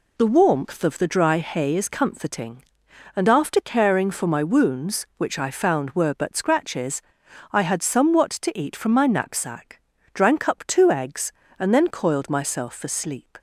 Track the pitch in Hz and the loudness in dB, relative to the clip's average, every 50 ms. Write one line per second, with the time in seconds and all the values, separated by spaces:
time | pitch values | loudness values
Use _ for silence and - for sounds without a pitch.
0 | _ _ _ - 233 214 233 330 392 349 165 131 143 - - - - 156 - - | _ _ _ 0 0 4 6 6 6 6 4 2 -2 -8 -8 -4 -4 -4 0 -2
1 | 185 160 - 190 170 156 160 165 156 - - 170 147 139 156 185 202 - - - | -4 -2 2 2 2 4 2 0 -2 -4 -4 -2 -2 0 -2 -2 -4 -6 -4 -2
2 | 285 - - - - 147 - - 120 113 117 127 _ _ _ _ _ _ _ - | -2 -4 -2 -6 -10 -10 -8 -8 -10 -12 -12 -18 _ _ _ _ _ _ _ -20
3 | - - _ 202 185 220 226 285 302 - - 403 _ - - 240 214 202 190 190 | -20 -8 _ 0 4 4 4 4 2 0 -4 -6 _ -2 0 2 2 4 2 2
4 | 190 196 180 - - 175 156 147 151 165 226 294 262 156 131 127 143 190 214 - | 0 -2 -2 -2 -2 0 0 0 0 2 2 2 2 2 0 -4 -6 -6 -6 -8
5 | - _ _ _ 175 - - - 135 135 - - - 185 165 151 143 135 - 180 | -10 _ _ _ -6 -6 -4 -6 -6 -6 -4 -2 0 0 0 0 -2 -2 -2 0
6 | 170 151 135 _ 147 - - - - - 320 311 - - - 139 123 135 - - | 0 0 0 _ -6 -6 -6 -6 0 0 0 0 -2 -6 -8 -8 -6 -6 -8 -10
7 | _ _ _ _ _ _ - - - - - 202 190 160 196 175 - - - 240 | _ _ _ _ _ _ -20 -20 -16 -2 -2 0 0 2 0 -2 -2 0 2 4
8 | 277 320 330 330 302 - - - - 339 - - 147 - - - - 220 226 254 | 4 4 4 4 2 2 -2 -6 -8 -6 -6 -6 -8 -8 -8 -4 0 2 2 4
9 | 285 277 208 143 - - - - - 135 117 - - _ - _ _ _ _ _ | 4 2 2 0 -2 -4 -6 -8 -8 -8 -10 -14 -16 _ -20 _ _ _ _ _
10 | _ _ _ - 196 214 302 302 - - - _ - - - - 381 349 175 135 | _ _ _ 2 4 4 4 2 0 -4 -4 _ -8 -2 4 4 6 6 4 0
11 | 131 135 - - - - _ _ _ _ _ _ 190 190 220 269 339 349 - - | -4 -8 -8 -10 -10 -10 _ _ _ _ _ _ 0 2 4 4 2 2 -2 0
12 | - 175 151 139 135 - 147 139 143 - - - 123 117 - - - 139 - - | 0 0 0 0 -2 -2 -4 -4 -2 -4 -6 -6 -6 -8 -10 -12 -10 -8 -8 -6
13 | - 160 143 120 _ _ _ - | -6 -8 -8 -10 _ _ _ -20